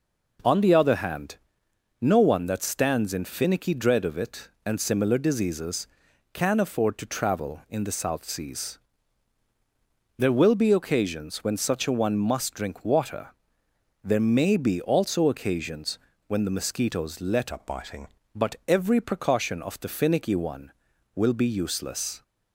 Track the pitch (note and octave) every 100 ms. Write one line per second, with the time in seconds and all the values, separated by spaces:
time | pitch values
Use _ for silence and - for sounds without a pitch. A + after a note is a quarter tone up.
0 | _ _ _ _ A#2 E3+ G3+ E3 C#3+ G#2+
1 | F#2 D2+ C#2+ - _ _ _ _ _ _
2 | B2 A3 F#3+ F#2 F2 F#2 - - C3+ C3
3 | G#2 F#2 F2+ - F3 F#3 - C#3+ A#2 A#2+
4 | F2+ D2+ A2 - - _ G#2 A2 - G#2
5 | G#2 B2+ D3+ C3 F#2 D#2 E2 F2+ - _
6 | _ _ _ - F3+ G#3+ G3 - A2 -
7 | - - A2 F2+ C#2+ D2+ _ G#2+ G2+ -
8 | F2+ D#2 - - D2 B1+ - - _ _
9 | _ _ _ _ _ _ _ _ _ _
10 | _ - C3 B2 F#3+ G#3+ A3 G3 - C3+
11 | G2 E2 D2+ - G#2+ G#2 - B2+ - A#2+
12 | G#2+ G#2 G#2 B2+ - - G#2 F2+ G#2 D3
13 | C3+ - - _ _ _ _ _ _ _
14 | G2 G#2+ A2+ A#2+ E3+ G#3 B2 F2 - D3
15 | G3 - D#3 A#2+ G#2 F2 D#2+ D2+ D#2 -
16 | _ _ _ G#2 G2 F#2+ - - A#2 F#2
17 | D#2+ - F2+ A#2 A#2+ D2 - C2 - C#2+
18 | C#2 _ _ G#2 A2 - - F#3 F#3 A#3+
19 | - F#3+ - A#2+ - F2 - - G2+ -
20 | D#3 E3 - F#2 E2+ C#2 C#2 _ _ _
21 | _ - A2+ A#2 A#2+ G#2 E2 - C2+ -
22 | - - _ _ _